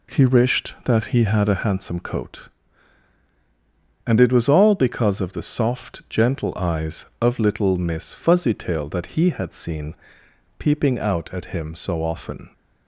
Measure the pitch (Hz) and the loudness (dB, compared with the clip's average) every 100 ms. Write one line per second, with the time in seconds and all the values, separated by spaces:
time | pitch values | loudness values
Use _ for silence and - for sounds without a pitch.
0 | _ - 127 123 127 - - - - 117 | _ 2 4 6 4 0 -4 -8 0 0
1 | - 123 107 107 104 95 110 92 - 87 | 2 0 2 2 2 0 0 -2 -4 -8
2 | - 71 60 - - _ _ _ _ _ | -4 -6 -6 -16 -20 _ _ _ _ _
3 | _ _ _ _ _ _ _ _ _ _ | _ _ _ _ _ _ _ _ _ _
4 | - 113 123 127 117 156 214 202 127 - | 0 4 6 4 4 4 4 4 0 2
5 | 110 98 92 87 - - 117 127 - - | 0 0 -4 -4 -6 -2 -2 -2 -10 -18
6 | _ - 117 135 98 - 90 80 80 - | _ 0 2 2 -4 -2 -2 0 -4 -8
7 | - _ 120 123 107 - 98 92 87 82 | -14 _ 0 2 0 2 0 2 -2 -4
8 | - - - 180 123 104 - 80 73 90 | -8 -2 2 2 2 -2 -2 -4 -2 -6
9 | - - 175 - 90 - - 80 76 - | -4 0 0 0 -8 -6 -6 -6 -8 -12
10 | - _ _ _ _ _ 156 147 143 120 | -20 _ _ _ _ _ -2 2 0 0
11 | 101 87 - 92 - 87 78 82 - 85 | 0 -2 -4 -10 -6 -6 -6 -8 -4 -2
12 | 80 82 - 76 - _ _ _ | -2 -4 -8 -12 -14 _ _ _